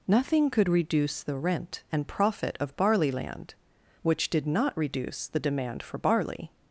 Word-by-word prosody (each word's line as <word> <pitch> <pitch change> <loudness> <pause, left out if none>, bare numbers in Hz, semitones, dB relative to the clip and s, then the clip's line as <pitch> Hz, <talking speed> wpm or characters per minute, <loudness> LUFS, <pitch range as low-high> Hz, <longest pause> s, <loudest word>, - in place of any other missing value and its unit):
Nothing 280 - +4
could 210 -7 +3
reduce 160 -4 +2
the 145 -2 -4
rent 175 +3 -3
and 150 -2 -1
profit 205 +1 0
of 140 -1 -4
barley 195 -7 +4
land, 130 0 -7 0.5
which 165 -1 +2
did 155 -3 0
not 245 - +2
reduce 140 -5 -3
the 155 - -2
demand 135 -5 -3
for - - -8
barley. - - 0
160 Hz, 160 wpm, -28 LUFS, 145-200 Hz, 0.5 s, Nothing